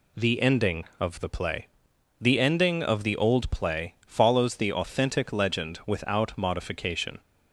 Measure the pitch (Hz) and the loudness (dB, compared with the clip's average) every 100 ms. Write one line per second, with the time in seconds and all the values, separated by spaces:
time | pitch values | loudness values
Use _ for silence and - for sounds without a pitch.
0 | _ - 117 117 127 131 104 82 - _ | _ 0 0 4 4 4 2 0 -8 _
1 | 87 - 87 - 87 78 - _ _ _ | -4 -4 -8 -4 -2 -4 -10 _ _ _
2 | _ _ 117 127 131 165 180 170 - 107 | _ _ 2 4 2 2 2 0 0 0
3 | 104 104 107 123 - - 90 80 85 _ | 0 2 2 2 0 -4 -2 -2 -6 _
4 | _ - 113 123 120 - 104 90 98 - | _ 4 4 6 0 0 -2 -2 -4 0
5 | 135 139 - 104 98 90 80 85 - 98 | 0 0 -2 -2 0 -2 -6 -10 -4 -4
6 | - 104 110 - 92 87 - - 92 85 | 0 0 0 -2 -2 -2 -6 -6 -4 -4
7 | - - _ _ _ | -8 -10 _ _ _